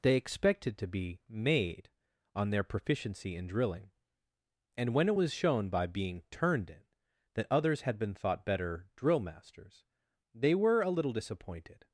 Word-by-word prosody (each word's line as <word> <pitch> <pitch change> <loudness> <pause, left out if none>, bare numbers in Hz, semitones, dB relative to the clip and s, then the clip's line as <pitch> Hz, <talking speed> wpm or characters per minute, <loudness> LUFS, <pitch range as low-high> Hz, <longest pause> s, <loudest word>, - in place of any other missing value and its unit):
They 130 -1 +6
expected 130 - +1
to 100 - -5
be 90 -1 -6
"made" 110 - +1 0.5
on 100 0 0
their 100 -1 +2
proficiency 100 -7 -3
in 90 +2 -8
drilling, 100 -2 -2 0.8
and 120 -1 -1
when 155 +7 +5
it 215 - +4
was 180 -7 +2
shown 125 - +2
by 90 -2 0
being 90 -1 -5
"turned 155 - +1
in" 80 - -20 0.5
that 115 - -3
others 150 +2 +3
had 125 -5 -2
been 105 -3 -3
thought 100 0 -3
better 90 -2 -2
drill 155 +4 +3
masters, 85 -4 -14 0.5
they 140 +8 +4
were 225 +4 +5
a 190 -4 +2
little 165 -7 0
disappointed. 100 -6 -9
110 Hz, 160 wpm, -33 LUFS, 95-150 Hz, 0.8 s, They